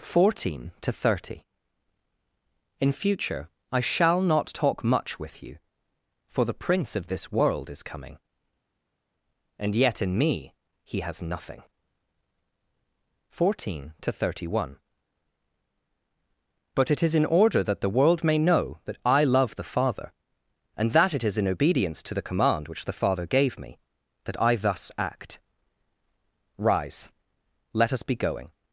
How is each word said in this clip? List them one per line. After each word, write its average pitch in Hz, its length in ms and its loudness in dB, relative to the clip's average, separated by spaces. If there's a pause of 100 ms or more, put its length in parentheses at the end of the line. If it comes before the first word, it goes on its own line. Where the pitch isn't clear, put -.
Fourteen 90 680 0 (100)
to - 100 -2
thirty - 500 -2 (1400)
In 139 100 4
future 104 580 -2 (220)
I 127 100 2
shall 170 380 2
not 170 280 2
talk - 360 0
much - 360 0
with - 240 -10
you, 64 140 -14 (680)
for - 160 0
the 110 140 -2
Prince 180 380 -2
of 98 100 -4
this - 260 -6
world 101 380 0
is 73 140 -10
coming. 69 340 -12 (1400)
And 104 180 -2
yet 120 280 2
in 92 160 0
me 117 340 -2 (300)
he - 160 -6
has 85 240 -6
nothing; 85 400 -10 (1700)
fourteen 85 720 -2
to - 100 -4
thirty 87 460 -4
one 71 220 -6 (2000)
but 139 160 2
it 151 140 2
is 156 100 0
in 151 100 6
order 170 380 4
that 98 180 -2
the 101 140 0
world 160 300 4
may 156 120 2
know 151 480 2
that - 200 -10
I 135 180 4
love 131 320 2
the - 140 -8
Father, - 440 -2 (640)
and 113 140 0
that 165 240 4
it 123 80 -2
is 107 160 0
in 98 80 2
obedience 95 560 0
to - 120 -6
the 95 140 -4
command 90 380 0
which - 180 -10
the - 140 -6
Father 90 280 0
gave 131 340 0
me 62 180 -14 (460)
that - 160 -8
I 120 160 4
thus 98 420 -2
act. - 400 -6 (1160)
Rise, 92 540 0 (600)
let 117 200 2
us 127 100 -4
be 123 140 -2
going." 65 340 -4 (220)